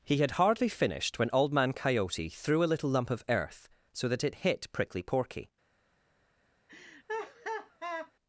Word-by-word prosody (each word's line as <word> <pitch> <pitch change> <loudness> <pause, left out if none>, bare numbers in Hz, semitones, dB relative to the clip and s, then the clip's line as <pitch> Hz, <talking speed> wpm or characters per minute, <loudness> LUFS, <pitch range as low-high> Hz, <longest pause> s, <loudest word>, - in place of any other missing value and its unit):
He 145 - +2
had 145 -2 +3
hardly 225 +7 +4
finished 205 - -1
when 115 0 +3
Old 140 +3 +4
Man 135 -2 +4
Coyote 95 -12 0
threw 155 - +1
a 170 - +3
little 155 -2 +1
lump 130 -2 +1
of 125 -3 -3
earth - - -1 0.2
so 125 - -2
that 125 +3 -1
it 145 - -2
hit - - +1
Prickly 90 - -3
Porky. 130 +6 -3
135 Hz, 145 wpm, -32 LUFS, 125-150 Hz, 0.2 s, hardly